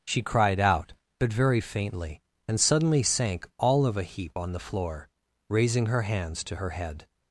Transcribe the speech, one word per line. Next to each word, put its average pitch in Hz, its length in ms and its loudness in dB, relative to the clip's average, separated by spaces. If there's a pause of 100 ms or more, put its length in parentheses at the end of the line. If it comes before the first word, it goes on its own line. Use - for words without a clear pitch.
She - 160 -2
cried 104 380 2
out, 98 340 4 (260)
but 120 120 2
very 123 300 2
faintly, 90 600 -6 (260)
and 110 120 -2
suddenly 156 440 4
sank 101 440 -2 (100)
all 135 280 4
of 110 120 0
a 95 60 -2
heap 87 360 -8
on 90 160 -6
the 87 60 -6
floor, 82 500 -6 (400)
raising 113 380 2
her 117 160 0
hands 90 420 -4
to 92 120 -8
her 92 160 -4
head. 82 360 -8 (240)